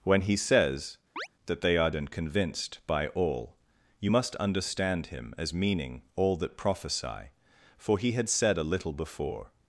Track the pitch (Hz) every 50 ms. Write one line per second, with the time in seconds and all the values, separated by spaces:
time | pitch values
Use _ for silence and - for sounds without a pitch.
0 | _ 95 98 98 95 104 101 101 - - 135 120 85 69 67 71 - - - _
1 | _ _ _ - - - _ _ _ - 87 - - 90 85 85 82 82 80 76
2 | 71 71 - - 82 78 76 101 95 76 - - - - - - _ - 80 73
3 | 76 - - 92 90 82 67 60 57 - - _ _ _ _ _ _ _ _ _
4 | 101 101 107 123 123 - - - 104 101 92 95 92 - - - 95 92 92 85
5 | 78 - - 65 58 57 58 - 82 80 78 87 95 101 98 85 69 64 62 62
6 | - _ _ - 95 95 95 80 85 - - - - 104 95 - - 73 - -
7 | - 62 53 50 50 - _ _ _ _ _ _ - - _ _ - - 107 98
8 | 117 123 113 123 113 113 - - 120 107 95 85 78 78 87 92 - 82 73 71
9 | 80 - - - 73 67 - 55 55 - _ _ _